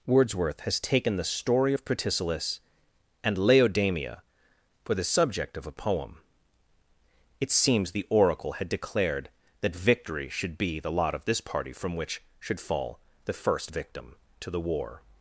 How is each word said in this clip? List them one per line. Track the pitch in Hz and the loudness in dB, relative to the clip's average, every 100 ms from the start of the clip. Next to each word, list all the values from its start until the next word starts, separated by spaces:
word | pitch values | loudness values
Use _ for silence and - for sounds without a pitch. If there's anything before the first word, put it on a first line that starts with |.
| - | 4
Wordsworth | 131 120 95 82 - | 4 4 2 -2 -2
has | - - | -4 -4
taken | - 131 120 95 | 0 2 2 -2
the | |
story | 82 - - 123 135 | -2 -4 2 4 4
of | 139 | 0
Protesilaus | - 123 104 - 85 80 - - _ _ _ _ _ _ | -2 -2 -2 -2 -2 -2 -4 -8 _ _ _ _ _ _
and | 113 95 | -2 2
Laodamia | 101 135 120 101 101 85 64 - _ _ _ _ _ _ | 6 6 6 4 0 0 -4 -10 _ _ _ _ _ _
for | - 107 | -4 -2
the | |
subject | - - 156 95 71 - | 0 2 2 0 -6 -8
of | 73 | -10
a | |
poem. | - 107 90 62 - _ _ _ _ _ _ _ _ _ _ _ _ | -6 -2 -2 -4 -14 _ _ _ _ _ _ _ _ _ _ _ _
It | - | -2
seems | - - 117 87 | 2 4 2 2
the | 101 - | -4 2
oracle | 110 92 73 73 | 6 6 4 -6
had | - 90 | -6 -4
declared | 98 - 107 90 69 67 _ _ _ | -4 -2 0 0 -2 -8 _ _ _
that | 101 82 | -4 2
victory | 95 120 - 78 67 | 4 4 0 -8 -6
should | - 95 78 | -6 -6 -4
be | 95 78 | -4 -2
the | 76 | -2
lot | 85 80 | 0 0
of | 73 - | -2 -2
this | 113 | -2
party | - 71 65 | -2 -6 -6
from | - 92 82 | -6 -4 -4
which | 78 - _ _ | -6 -8 _ _
should | - 98 | -8 -6
fall | - 76 62 62 _ _ - | -2 -4 -4 -10 _ _ -8
the | |
first | - - 78 - | -2 0 -2 -2
victim | 78 71 67 58 - _ _ | -6 -6 -14 -16 -20 _ _
to | - | -6
the | 87 | -4
war. | 85 78 60 - - - | -2 -2 -4 -12 -20 -20